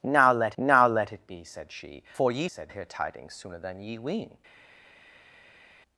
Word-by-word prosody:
Now 130 Hz, -2 st, +6 dB
let 115 Hz, -2 st, -3 dB
now 130 Hz, -2 st, +6 dB
let 110 Hz, -2 st, -2 dB
it 105 Hz, -, -18 dB
be, 90 Hz, -3 st, -17 dB
said -, -, -17 dB
she, -, -, -16 dB
for 130 Hz, -3 st, 0 dB
ye 155 Hz, +9 st, -4 dB
said 180 Hz, -, -12 dB
hear -, -, -14 dB
tidings -, -, -10 dB
sooner 90 Hz, -4 st, -16 dB
than 95 Hz, +2 st, -13 dB
ye 110 Hz, +2 st, -12 dB
ween. 155 Hz, -, -8 dB
115 Hz, 170 wpm, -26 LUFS, 100-130 Hz, -, Now